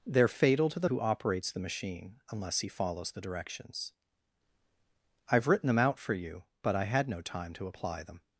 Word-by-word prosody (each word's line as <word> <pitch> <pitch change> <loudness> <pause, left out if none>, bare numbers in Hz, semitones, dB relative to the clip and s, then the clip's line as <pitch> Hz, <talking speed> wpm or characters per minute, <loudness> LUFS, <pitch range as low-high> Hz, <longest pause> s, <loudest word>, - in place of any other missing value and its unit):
They're 125 -3 +6
fatal 140 +7 +5
to 155 - -6
the 180 0 +2
who 130 -8 +2
operates 105 -4 0
the - - -7
machine, 95 +1 -7
unless 100 -6 -1
he - - -4
follows - - -4
the - - -11
directions. 90 -2 -7 1.3
I've 120 +3 +4
written 185 -4 +5
them 120 -3 +4
out 135 +3 +5
for 110 - -2
you, 90 -1 -9 0.2
but 105 -2 +2
I 95 - +1
had 135 +6 +2
no 100 -7 -5
time 85 0 -7
to 95 - -8
apply 90 -3 -7
them." 85 -1 -17
100 Hz, 195 wpm, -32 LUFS, 90-125 Hz, 1.3 s, They're